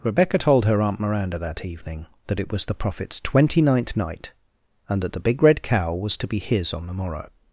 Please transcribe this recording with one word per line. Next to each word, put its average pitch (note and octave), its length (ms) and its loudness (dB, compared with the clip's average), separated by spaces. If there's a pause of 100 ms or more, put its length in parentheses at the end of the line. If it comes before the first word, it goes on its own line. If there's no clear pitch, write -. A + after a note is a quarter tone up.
Rebecca E3+ 360 2
told C3+ 280 4
her G#2 160 4
Aunt G#2 200 0
Miranda G2+ 380 -2
that E2 260 -6
evening D#2+ 420 -10 (200)
that G2 120 -2
it - 140 -4
was G2+ 120 -2
the - 100 -4
Prophet's - 440 -4
twenty D3+ 420 4
ninth C3 360 2
night, E2 340 -6 (560)
and G2 160 0
that F2 80 -2
the F#2 80 -8
big B2+ 240 0
red D3+ 180 6
cow E2+ 320 0
was G2 260 -2
to - 80 -4
be G#2+ 120 -4
his G2 340 -2
on E2+ 140 -8
the F2 60 -10
morrow. F2+ 380 -6 (220)